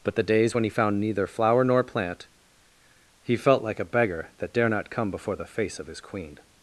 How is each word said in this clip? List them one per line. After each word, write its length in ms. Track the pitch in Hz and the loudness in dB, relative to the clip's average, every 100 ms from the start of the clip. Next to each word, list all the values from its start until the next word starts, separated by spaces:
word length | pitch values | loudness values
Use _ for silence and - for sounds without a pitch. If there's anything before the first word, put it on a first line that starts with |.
But 120 | 107 | -2
the 80 | 113 | -2
days 320 | 104 110 113 | 2 4 4
when 100 | 120 | 2
he 60 | 110 | -2
found 300 | - 107 101 | 0 0 0
neither 280 | 107 101 92 | -2 -2 -4
flower 360 | - 110 120 | 0 4 4
nor 200 | 127 127 | 4 2
plant 440 | 123 120 90 90 - _ _ _ _ _ _ _ _ _ | 2 -4 -4 -8 -16 _ _ _ _ _ _ _ _ _
he 160 | - 117 | -2 2
felt 260 | 139 127 | 4 2
like 160 | 110 104 | 0 -6
a 60 | |
beggar 440 | 92 120 113 82 - _ | -2 0 0 -2 -10 _
that 140 | - | -4
dare 160 | 120 117 | 0 0
not 200 | 104 - | 0 -4
come 220 | - 104 | -6 -4
before 240 | 92 - | -4 -6
the 100 | 92 | -6
face 340 | 82 - 95 - | -6 -6 -6 -6
of 80 | 76 | -14
his 140 | 78 | -14
queen.... 380 | - 101 78 73 _ _ | -12 -12 -12 -16 _ _